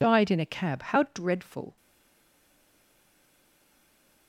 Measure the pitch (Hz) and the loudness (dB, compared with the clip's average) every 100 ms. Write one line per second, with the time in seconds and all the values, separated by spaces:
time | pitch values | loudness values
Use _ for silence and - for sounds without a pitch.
0 | 233 226 208 175 156 - 175 131 - 262 | 4 4 4 0 -2 -4 -6 -6 0 0
1 | 285 - 180 180 - - - _ _ _ | 0 -4 -4 -4 -6 -14 -14 _ _ _
2 | _ _ _ _ _ _ _ _ _ _ | _ _ _ _ _ _ _ _ _ _
3 | _ _ _ _ _ _ _ _ _ _ | _ _ _ _ _ _ _ _ _ _
4 | _ _ | _ _